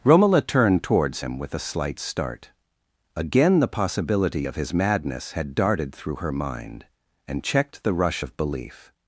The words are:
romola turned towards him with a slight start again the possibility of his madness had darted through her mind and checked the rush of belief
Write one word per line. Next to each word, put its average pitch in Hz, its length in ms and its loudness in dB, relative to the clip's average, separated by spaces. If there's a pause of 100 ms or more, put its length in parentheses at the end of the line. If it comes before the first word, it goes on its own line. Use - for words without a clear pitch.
romola 170 380 6
turned 104 420 4
towards 76 380 0
him 65 200 -8
with 71 160 -8
a 78 40 -4
slight 73 400 -6
start - 520 -8 (640)
again 135 420 2
the 135 80 4
possibility 95 800 -2
of 65 120 -6
his 76 180 -4
madness 85 580 -2
had 73 220 -6
darted 85 400 0
through 76 220 -6
her 80 160 -4
mind 60 520 -8 (440)
and 69 160 -6
checked - 380 -2
the 101 120 0
rush 85 300 0
of 67 160 -10
belief 67 560 -6 (140)